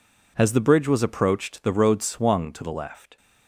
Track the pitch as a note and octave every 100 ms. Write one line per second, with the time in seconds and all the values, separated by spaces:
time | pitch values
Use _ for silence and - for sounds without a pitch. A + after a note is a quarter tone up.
0 | _ _ _ - A2+ B2 A#2 D#3 C#3 C3
1 | A2+ - F#2+ G2 - - G#2+ G2 A2 G#2+
2 | - - A#2 G2 D#2 D#2 E2+ D#2 D2 -
3 | _ _ _ _